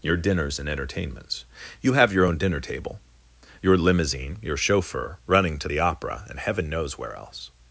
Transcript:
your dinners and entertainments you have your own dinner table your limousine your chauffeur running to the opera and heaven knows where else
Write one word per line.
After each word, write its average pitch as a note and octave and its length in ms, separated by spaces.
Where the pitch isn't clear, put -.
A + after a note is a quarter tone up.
your E2 160
dinners E2+ 420
and C#2+ 80
entertainments C#2+ 760
you B2+ 120
have B2 200
your F#2 120
own E2+ 140
dinner E2+ 220
table - 400
your F#2 160
limousine E2 640
your D2+ 140
chauffeur C#2 680
running F2+ 320
to - 100
the D2 140
opera E2 500
and C#2 100
heaven F#2+ 300
knows D#2 300
where A1+ 160
else - 360